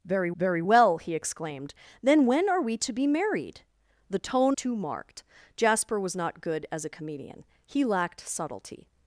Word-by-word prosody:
'Very 185 -1 -1
very 180 -2 0
well,' 220 -2 +7
he 170 0 -8
exclaimed. 150 -3 -6 0.3
'Then 280 +2 +6
when 295 +11 +3
are 365 -1 +2
we 225 -1 -3
to 260 - -2
be 260 +4 -1
married?' 365 +6 -1 0.5
The 195 0 -2
tone 265 +6 +2
too 250 -3 -3
marked. 205 - -8 0.3
Jasper 220 -1 +3
was 185 -2 -4
not 170 -1 -5
good 160 -2 -5
as 160 -1 -6
a - - -6
comedian; 155 -3 -13 0.2
he 285 -1 -1
lacked 180 -6 -2
subtlety. - - -8
195 Hz, 170 wpm, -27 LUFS, 165-260 Hz, 0.5 s, well